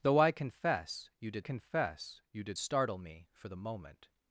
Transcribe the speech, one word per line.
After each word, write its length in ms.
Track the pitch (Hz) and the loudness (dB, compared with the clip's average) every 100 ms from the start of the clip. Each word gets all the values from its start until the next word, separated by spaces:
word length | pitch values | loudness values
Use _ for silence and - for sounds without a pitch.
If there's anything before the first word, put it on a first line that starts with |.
"Though 160 | 139 147 | 8 8
I 120 | 156 | 8
confess 760 | 160 135 - 170 110 78 - - _ | 4 -6 -2 0 0 -2 -12 -14 _
you 100 | 110 | -6
did 160 | 107 | -6
confess 800 | - 127 _ 160 107 82 - - _ | -6 -8 _ -2 -2 -4 -16 -18 _
you 100 | 107 | -10
did 160 | 104 95 | -8 -8
startle 420 | - 143 127 92 | -2 0 0 -4
me 300 | 85 80 85 | -10 -16 -20
for 140 | _ - | _ -12
the 80 | 92 | -8
moment." 520 | 107 110 76 - - _ _ | -8 -8 -10 -18 -20 _ _